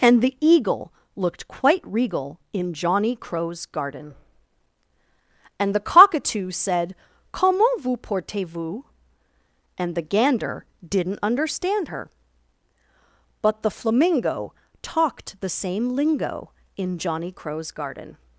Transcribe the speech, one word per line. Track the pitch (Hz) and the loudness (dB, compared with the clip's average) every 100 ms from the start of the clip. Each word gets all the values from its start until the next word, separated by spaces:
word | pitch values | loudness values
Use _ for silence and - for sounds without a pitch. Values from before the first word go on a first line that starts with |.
And | 240 240 | 6 6
the | 247 - | 2 2
Eagle | 311 339 196 117 - _ _ | 6 6 4 -4 -6 _ _
Looked | - 180 - - | -4 -4 -4 -18
quite | - 269 359 | 0 2 2
regal | 180 202 240 170 139 156 _ | 0 -2 0 -2 -6 -14 _
In | 196 180 | -4 -4
Johnny | 151 175 196 220 | -2 0 2 0
Crow's | 247 - 170 170 170 - | -4 -6 -6 -6 -8 -10
Garden | 160 143 135 151 139 _ _ _ _ _ _ _ _ _ _ _ _ - _ | -6 -6 -8 -16 -20 _ _ _ _ _ _ _ _ _ _ _ _ -20 _
And | 202 | -2
the | 202 | 0
Cockatoo | - 339 392 302 - 208 185 | 6 8 8 6 -4 -4 -6
Said | 180 - 180 170 - _ _ _ | -6 -2 -2 -2 -10 _ _ _
"Comment | - 381 370 466 466 | 0 2 4 2 2
vous | 254 247 | -2 -4
portez | - 190 - 208 175 | -2 -4 -4 -6 -6
vous?" | 165 160 214 - _ _ _ _ _ _ _ _ - | -6 -6 -8 -12 _ _ _ _ _ _ _ _ -6
And | 175 160 | -4 -4
the | |
Gander | 156 202 269 233 143 127 - _ 165 | 0 2 2 2 -4 -8 -14 _ -2
Didn't | 196 170 202 | -2 0 -2
understand | 214 247 311 - 359 415 262 | -2 0 -2 -4 -2 -2 -4
her; | 151 - _ _ _ _ _ _ _ _ _ _ _ _ _ | -8 -12 _ _ _ _ _ _ _ _ _ _ _ _ _
But | 214 214 | 0 0
the | 214 | -4
Flamingo | - 220 233 349 311 175 127 104 _ _ _ | -2 0 2 4 2 0 -4 -8 _ _ _
Talked | - 320 311 - - - | -6 0 0 -2 -20 -10
the | 190 | -8
same | - 185 190 247 254 | -6 -4 -2 -2 0
lingo | 302 285 160 - - _ _ - | 0 0 -2 -6 -12 _ _ -6
In | 185 175 | -4 -2
Johnny | 175 160 175 | -4 -4 -6
Crow's | 180 160 156 160 | -8 -8 -8 -8
Garden. | - 143 - - - _ | -8 -8 -10 -16 -20 _